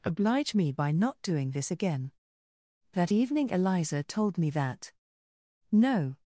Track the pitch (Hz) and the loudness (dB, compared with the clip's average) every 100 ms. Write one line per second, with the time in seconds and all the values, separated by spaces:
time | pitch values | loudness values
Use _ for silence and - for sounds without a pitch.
0 | 202 165 202 262 294 208 156 135 147 160 | -4 0 0 0 0 0 0 0 0 2
1 | 240 - - 156 135 135 - 170 190 143 | 0 -2 -4 -2 -2 -4 -6 -2 -2 -2
2 | 131 _ _ _ _ _ _ _ _ 185 | -6 _ _ _ _ _ _ _ _ -2
3 | 175 208 247 294 262 180 190 185 160 147 | 2 2 2 0 0 0 2 0 0 -4
4 | 147 214 214 180 156 147 131 - - _ | -4 -2 -2 0 0 0 -2 -6 -16 _
5 | _ _ _ _ _ _ _ 214 254 233 | _ _ _ _ _ _ _ 4 4 2
6 | 135 135 _ | -2 -6 _